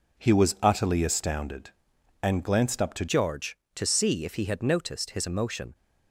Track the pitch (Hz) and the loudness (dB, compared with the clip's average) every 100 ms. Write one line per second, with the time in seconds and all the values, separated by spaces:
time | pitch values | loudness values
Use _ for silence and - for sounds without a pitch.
0 | _ _ 123 101 95 - 107 104 95 87 | _ _ 4 6 6 4 2 4 0 2
1 | 80 - - 76 71 65 - _ _ _ | 0 -2 -2 -4 -6 -10 -16 _ _ _
2 | _ _ 98 92 82 101 123 - 95 - | _ _ -2 0 2 2 2 0 -4 -2
3 | 92 151 92 73 - - _ - 98 - | -2 0 0 -4 -10 -14 _ -6 -2 0
4 | 214 104 78 - 101 101 120 170 - - | 0 -2 -4 -4 -4 -2 0 -2 -4 -10
5 | - 98 90 90 117 - 62 - _ _ | -8 -6 -4 -4 -4 -6 -12 -16 _ _
6 | _ | _